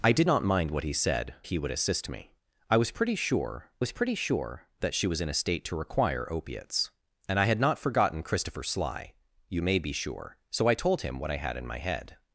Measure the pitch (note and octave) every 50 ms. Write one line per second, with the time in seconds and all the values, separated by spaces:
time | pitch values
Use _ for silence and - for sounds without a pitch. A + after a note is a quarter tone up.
0 | - A2+ A#2 D3+ E3 F3 D3+ A2 - G2 G2 F#2 E2 D2+ D2+ D2 C#2+ D2+ C#2+ -
1 | - F#2 C#2+ A#1 A1+ - - - - - F#2+ E2 C#2+ C2+ C2 - - - F#2 -
2 | - - C2+ F#2+ - _ _ _ _ _ _ _ _ _ A2+ A#2 A#2+ - - -
3 | A3+ A#3 A3+ - - - C3+ F#2 C2 A1 G#1+ A#1+ - _ _ _ B2+ - - -
4 | A#3+ B3 - - - - C3+ D#2+ B1+ A1+ A#1+ - - _ _ _ - F2 - -
5 | - F#2+ E2 D#2+ E2+ D2+ D2 - - - F2 D#2+ _ - F2+ D#2 D#2 _ - -
6 | B2+ F2 C#2 B1 A#1+ - E2 E2 - - B1 G1+ - _ - - - - _ _
7 | _ _ _ _ - - F#2+ G2 G2 A2 A2+ G#2+ C3 D3 D3 - - C#3 A#2 B2
8 | G#2 - - - F#2 - - F2+ - - - D2 - - - G2 E2 C2 - -
9 | - - _ _ _ _ _ _ _ _ - E2+ E2+ F2+ F#2+ F#2 D#2 D2+ C#2 -
10 | - D2+ B1 - - - - _ _ _ - - A2+ A#2 A#2 - - F#3 F#3+ E3
11 | - C2+ B1+ C2 C#2+ D2+ D2 C#2 C#2 C2 A#1+ B1 B1 A#1+ A#1 B1+ D2 F#2 D#2+ -
12 | - - - _ _ _